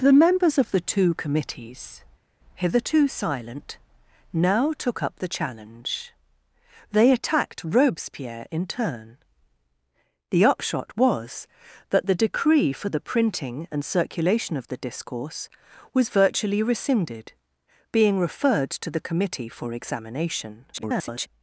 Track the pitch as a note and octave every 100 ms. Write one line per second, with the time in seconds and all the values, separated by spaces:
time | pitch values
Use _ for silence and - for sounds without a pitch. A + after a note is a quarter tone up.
0 | C4 C#4 E4 F#4 E4+ D4 B3 F#3 - -
1 | F3+ E3+ D3+ D3+ - - A#2 B2+ - -
2 | - _ _ _ - - F3+ A#3 - D#4
3 | C#4+ - F#3 C3 A#2 C3 - - _ _
4 | _ _ _ E3 F3+ G#3 C#4+ D#4 B3+ -
5 | D3+ _ F3+ - C3 A2+ G#2+ A#2 B2 -
6 | - _ _ _ _ _ _ - - G#3
7 | B3 B3 - D4+ - - D#3+ G#3 C#4 E3
8 | - - B2+ A#2 A#2 D#3 F#3 - G#3+ A#2
9 | A2+ B2 _ _ _ _ _ _ _ _
10 | _ _ _ E3+ A3 - - D3 - -
11 | B3+ C3 A#2 - - _ - - _ F#3+
12 | F#3+ F3+ A3 - D4+ D#4 E3 C3+ C3 D3
13 | - A3+ A3+ - C3 B2 E3 D3 - F#3
14 | D3 - E3 A3 - C#3+ - C3 B2+ -
15 | - A#2+ D3 - - _ _ - - C4
16 | A#3+ G3 G3 - G#3 G3+ A3 A#3+ - B3
17 | E3+ A2+ - _ _ _ _ _ _ A3+
18 | G#3+ G3 F3 - C#4 F#3 C3+ - - D3+
19 | - E3+ F#3+ - A2+ - A#2+ A#2+ - B2+
20 | A2+ B2+ E3 - A2+ G#2+ B2+ - A2 A#3
21 | - A#2+ - _